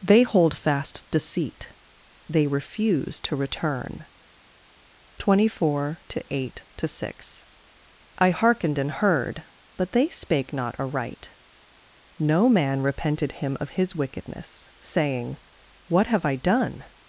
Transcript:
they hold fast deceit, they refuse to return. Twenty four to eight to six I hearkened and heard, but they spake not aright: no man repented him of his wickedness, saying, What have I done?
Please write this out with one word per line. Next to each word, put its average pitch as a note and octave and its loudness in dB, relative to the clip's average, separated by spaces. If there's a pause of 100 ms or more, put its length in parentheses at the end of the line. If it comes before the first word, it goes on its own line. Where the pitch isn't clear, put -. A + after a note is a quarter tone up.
they G3+ 8
hold F3 4
fast - -4
deceit, - -4 (540)
they D3+ 2
refuse D3 -2
to - -4
return. C#3 -4 (1120)
Twenty G3+ 2
four D3 -2
to - -6 (100)
eight C3 -6 (140)
to D#3+ -4
six - -10 (760)
I F#3 4
hearkened F3 2
and C#3 -2
heard, E3+ 0 (320)
but F#3 -2
they C4 4
spake - -2
not B2 -4
aright: C3 -6 (840)
no D#3+ 4
man C#3+ 4
repented C#3 -2
him C#3 -2
of D3 -6
his F#3 -2
wickedness, - -8 (100)
saying, C3+ -2 (520)
What F#3 4
have A3 2
I C#3 0
done? F3 0 (220)